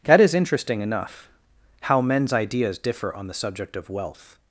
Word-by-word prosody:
"That 160 +2 +10
is 195 -6 +7
interesting 145 -10 0
enough. 110 +1 -6 0.5
How 135 -1 +3
men's 135 +1 +1
ideas 110 -3 -1
differ 120 -1 -4
on 100 -1 -11
the 90 - -12
subject - - -6
of - - -9
wealth! - - -10
125 Hz, 175 wpm, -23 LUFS, 105-140 Hz, 0.5 s, That